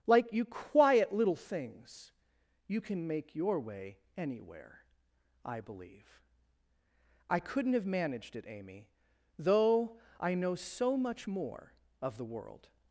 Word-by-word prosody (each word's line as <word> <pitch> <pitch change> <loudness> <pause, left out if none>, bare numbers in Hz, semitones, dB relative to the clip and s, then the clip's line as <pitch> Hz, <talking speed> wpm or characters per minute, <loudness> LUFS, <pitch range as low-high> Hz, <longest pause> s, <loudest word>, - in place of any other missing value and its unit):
'Like 235 0 +7
you 235 +2 +1
quiet 275 +2 +6
little 205 -4 +3
things! 120 - -10 0.6
You 215 +3 -2
can 195 -7 -5
make 155 -1 -5
your 180 +3 0
way 100 -5 -11 0.2
anywhere, 135 - -10 0.6
I 120 -2 -7
believe. 95 -6 -18 1.1
I 175 - +3
couldn't 260 +7 -1
have 240 -5 +1
managed 160 - -3
it, 115 - -10
Amy, 100 0 -15 0.5
though 225 +6 +4 0.2
I 175 +1 0
know 180 0 0
so 185 +10 -1
much 245 -3 -3
more 195 -4 -7 0.3
of 130 - -5
the 125 - -8
world. 115 -1 -12
180 Hz, 130 wpm, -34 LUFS, -, 1.1 s, Like